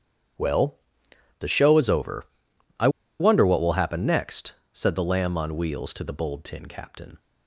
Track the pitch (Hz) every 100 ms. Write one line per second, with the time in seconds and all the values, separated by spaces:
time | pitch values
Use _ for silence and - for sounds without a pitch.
0 | _ _ _ - 73 76 143 _ _ _
1 | _ - _ _ - - 143 156 113 80
2 | 50 50 - _ _ _ _ _ 120 -
3 | _ _ 196 214 95 87 85 82 85 85
4 | 117 151 - - - _ _ - 101 85
5 | 87 92 90 85 78 78 85 71 - -
6 | 78 73 80 71 - 78 76 - - -
7 | - - _ _